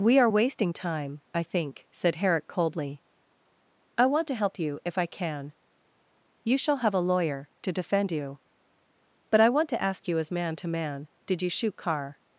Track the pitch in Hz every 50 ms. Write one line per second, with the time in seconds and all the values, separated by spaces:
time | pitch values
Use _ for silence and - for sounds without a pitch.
0 | 196 226 254 269 247 226 202 208 226 269 - - 202 175 165 - - 175 160 156
1 | 143 139 143 151 _ _ - 170 165 _ - 175 160 143 - - _ _ - -
2 | - 208 - 160 202 190 170 156 - - - 185 170 165 160 170 147 139 143 -
3 | _ _ _ _ _ _ _ _ _ _ _ _ _ _ _ _ _ _ _ -
4 | 247 262 285 311 330 - 262 208 214 190 - - 165 151 143 - _ 175 - 190
5 | 175 - - - 180 165 151 143 139 147 - _ _ _ _ _ _ _ _ _
6 | _ _ _ _ _ _ _ _ _ 226 254 277 - - 285 262 240 220 190 185
7 | 175 180 180 180 175 156 139 139 147 _ _ _ - 190 160 185 175 - - 196
8 | 202 185 170 151 143 135 139 - _ _ _ _ _ _ _ _ _ _ _ _
9 | _ _ _ _ _ _ - 214 220 240 247 294 320 - 262 - - 196 190 -
10 | _ - 170 160 160 - 175 175 175 165 160 - - 170 165 165 160 151 143 139
11 | 156 - _ _ _ - 185 165 180 180 - - - 214 - - - 180 160 147
12 | 139 139 143 _ _ _ _